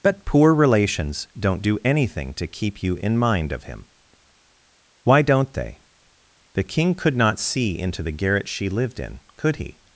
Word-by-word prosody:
But 200 0 +1
poor 155 +2 +6
relations 105 - +2
don't 95 -2 -1
do 105 0 +1
anything 125 - 0
to - - -5
keep 105 -1 -6
you 90 -1 -2
in 105 +5 -1
mind 105 -11 +1
of - - -8
him. - - -15 1.2
Why 130 +4 +7
don't 135 -2 +2
they? - - -8 0.7
The 95 - -1
king 170 - 0
could 160 -5 0
not 110 -3 +2
see 110 -10 -1
into 90 -1 -5
the 80 - -5
garret 95 +6 -1
she 100 - -4
lived 120 +5 -3
in, - - -10 0.2
could 155 -1 -1
he? - - -12
110 Hz, 175 wpm, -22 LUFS, 95-140 Hz, 1.2 s, Why